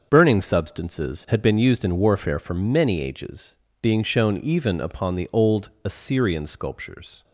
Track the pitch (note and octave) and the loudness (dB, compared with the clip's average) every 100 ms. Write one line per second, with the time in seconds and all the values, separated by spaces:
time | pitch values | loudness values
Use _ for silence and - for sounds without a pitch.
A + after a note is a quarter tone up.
0 | _ C#3+ E3+ G#2 - F2 D#2 - E2+ - | _ 6 6 4 2 0 -2 -8 -8 -6
1 | C#2 - - A2 A2 G#2+ B2+ A#2+ F#2 F2+ | -6 -6 -2 0 2 2 2 2 0 2
2 | G#2+ G2+ - D2 - F2 G#2 D3 C#3+ E2+ | 2 2 0 -4 -4 -4 0 0 0 0
3 | C2+ B1+ - - - _ _ _ A2+ A2 | -4 -8 -14 -14 -18 _ _ _ 0 0
4 | G#2+ B2 G#2+ G2 D3+ E3+ B2+ E2+ C#2 - | 0 2 2 0 -2 -2 0 -2 -4 -4
5 | F#2 F2+ F2 A2+ A2 G#2+ - _ - - | -4 -2 -2 2 2 2 -4 _ -6 -4
6 | - C3 A2+ D#2+ D2 - C#2 - - - | -2 0 0 -2 -4 -8 -8 -10 -16 -16
7 | - - _ | -20 -20 _